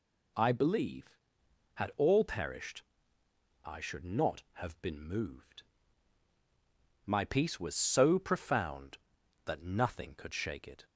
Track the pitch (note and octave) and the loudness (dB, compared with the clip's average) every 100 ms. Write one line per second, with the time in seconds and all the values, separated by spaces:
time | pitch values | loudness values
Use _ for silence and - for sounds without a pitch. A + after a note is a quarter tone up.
0 | _ _ _ - A#2 A#2+ D3 G3 G#2+ C2 | _ _ _ 2 2 4 2 2 -2 -6
1 | - _ _ _ _ _ _ - G2+ - | -16 _ _ _ _ _ _ -6 -4 4
2 | D3 G3+ - - C#2+ B1+ - - _ _ | 6 6 4 -2 -4 -6 -12 -14 _ _
3 | _ _ _ _ _ _ - D#2+ E2 - | _ _ _ _ _ _ -10 -8 -8 -8
4 | F2 A2 D#3 - _ - F2+ - F#2+ D2 | -4 2 0 0 _ -10 -10 -6 -6 -6
5 | D2+ G2+ G2 C2 _ - _ _ _ _ | -6 -4 -4 -8 _ -20 _ _ _ _
6 | _ _ _ _ _ _ _ _ _ _ | _ _ _ _ _ _ _ _ _ _
7 | - G2+ F#2+ C3+ D#3+ - E2 - - - | 0 0 2 0 0 -4 -6 -2 2 6
8 | C#3+ F#3 - F3+ - B2 E2+ C#2 C#2 - | 6 6 2 -2 0 0 0 -6 -12 -18
9 | _ _ _ _ - D2+ F2 G2 B2 - | _ _ _ _ -8 -6 -2 0 0 -2
10 | C#2+ C#2+ E2 - - C#2+ - C2+ - | -12 -12 -10 -6 -6 -8 -12 -18 -20